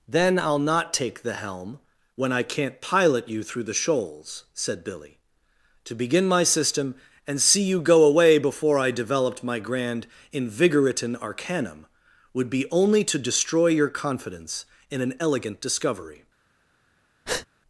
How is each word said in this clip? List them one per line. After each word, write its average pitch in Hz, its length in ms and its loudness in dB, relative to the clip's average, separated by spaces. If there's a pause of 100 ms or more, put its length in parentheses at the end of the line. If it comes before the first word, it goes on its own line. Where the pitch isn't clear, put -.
"Then 180 320 2
I'll 151 200 0
not 156 360 0
take - 300 -6
the 113 120 -4
helm 101 440 -10 (380)
when 131 160 -2
I 123 100 0
can't 131 380 -4
pilot 156 480 2
you 110 140 -6
through 120 200 -8
the 104 120 -6
shoals," 90 800 -4
said 92 320 -8
Billy. 76 320 -14 (680)
"To 120 100 -12
begin 127 320 2
my 180 160 4
system, 143 540 0 (300)
and 143 140 -4
see - 220 2
you 185 180 0
go 160 240 8
away 156 320 8
before 143 420 0
I 131 120 2
developed 123 520 -2
my 120 160 -4
grand 120 480 -6 (280)
invigoratin' 127 840 2
arcanum, 107 680 -8 (480)
would 127 160 -2
be 131 200 -2
only 202 340 4
to 160 140 -2
destroy 160 500 0
your 147 200 2
confidence 95 800 -8 (240)
in 135 100 -4
an 127 200 -4
elegant 120 400 -2
discovery." 98 640 -6 (1400)